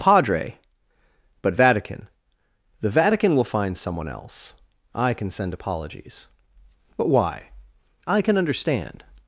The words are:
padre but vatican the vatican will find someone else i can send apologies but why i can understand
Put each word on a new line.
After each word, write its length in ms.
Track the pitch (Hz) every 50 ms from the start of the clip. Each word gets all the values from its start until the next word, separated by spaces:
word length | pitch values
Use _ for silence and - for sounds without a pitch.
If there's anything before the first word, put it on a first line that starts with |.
padre 560 | - 190 208 190 143 113 90 78 - - - _ _ _ _ _ _ _ _ _ _ _ _ _ _ _ _ _ -
but 100 | 98 90
vatican 560 | 107 127 127 120 104 - - - - 98 - _ _ _ _ _ _ _ _ _ _ _ _ _ _
the 100 | - 104
vatican 460 | 101 156 160 202 220 208 - 196 156
will 80 | 131 117
find 340 | - - 107 101 95 92
someone 300 | - - 90 87 82 80
else 480 | 73 60 52 - - - - - - - _ - _ _ _ _ _ _
i 180 | - 123 127 117
can 160 | - 107 95
send 240 | - - 98 90
apologies 800 | 85 - - 98 90 80 78 78 - - - - - - - _ _ _ _ _ _ - - - _ _ _ _ _
but 140 | - 233 -
why 400 | 139 123 95 82 - - - - - - - - _ _ _ _ _ _ _
i 140 | - 185 214
can 160 | 185 220 208
understand 640 | 190 180 151 135 - - 165 143 104 73 55 - - - - - - _